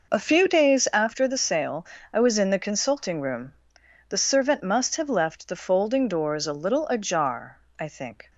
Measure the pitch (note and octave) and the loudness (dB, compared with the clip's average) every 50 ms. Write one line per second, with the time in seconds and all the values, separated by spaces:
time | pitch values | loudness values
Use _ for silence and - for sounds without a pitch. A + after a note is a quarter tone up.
0 | _ _ - G#3+ - - D#4 E4+ F#4+ F#4 F#4 E4 D4 C#4 C4+ B3+ - - - G#3+ | _ _ -2 -2 2 4 4 4 4 4 4 4 6 6 4 4 2 0 2 0
1 | G#3+ A3+ - - C4 B3+ C4+ B3+ - - F3+ D#3+ C#3 C3 C3 D#3 - - - - | 0 0 0 -2 -2 -2 0 -2 -2 0 0 -2 -2 -2 -6 -8 -10 -14 -20 -20
2 | - - - A3 A#3+ B3 G#3+ G#3+ G3 F#3+ F#3+ F#3+ - G3+ G#3 G3 - C4+ C#4+ C#4 | -20 -4 0 2 2 4 4 2 2 2 0 -2 -2 -4 -4 -2 0 -2 -2 -2
3 | - F#3+ E3+ D#3 C#3 C3+ B2+ A#2 B2 C#3 - _ _ _ _ _ _ _ _ _ | -2 -6 -6 -4 -4 -4 -6 -6 -8 -14 -18 _ _ _ _ _ _ _ _ _
4 | _ _ - - - - - C#4 B3+ C4+ C#4+ - - F#3 G3+ B3 B3+ - - - | _ _ -4 -4 0 2 2 2 2 2 0 0 0 0 0 0 0 -2 -4 -4
5 | D#4 C#4+ B3+ F#3 D#3+ D#3+ - _ - - F#3 - - - F#3 F#3+ G3+ A3 B3+ C4+ | -4 -2 0 0 0 -2 -4 _ -12 -12 -12 -10 0 0 2 2 2 2 0 0
6 | C4 A3 F3+ D#3+ D3+ D3+ D3+ D3+ D3 D#3+ D3 D3 D#3 G3 A#3+ D4+ D#4 - B3+ A3+ | 0 0 0 -2 -2 -2 -2 -2 -4 -6 -6 -4 -2 -2 0 0 0 -2 -4 -4
7 | G3+ - F3+ E3 D3 C3 A#2+ A#2 G#2 - - _ _ _ _ - D#3+ D3+ - - | -2 -2 0 0 0 0 -2 -6 -10 -16 -20 _ _ _ _ -10 -10 -10 -8 -10
8 | C#3 A#2+ G#2 _ - _ _ | -12 -12 -12 _ -20 _ _